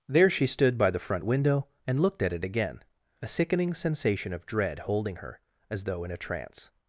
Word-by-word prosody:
There 165 +8 +8
she 140 -7 +2
stood 130 -1 +3
by 95 - +5
the 90 - -3
front 95 -1 -4
window 140 +4 +2 0.2
and 130 +2 0
looked 195 +2 +2
at 90 - +1
it 85 +1 -5
again, 95 - -2 0.4
a - - -6
sickening 175 +1 +1
sensation 140 - 0
of 85 -1 -8
dread 105 -3 -1
holding 105 -2 -2
her - - -13 0.3
as 105 -3 -4
though 90 -3 -4
in 90 - -7
a 85 - -7
trance. - - -8
120 Hz, 210 wpm, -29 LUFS, 95-145 Hz, 0.4 s, There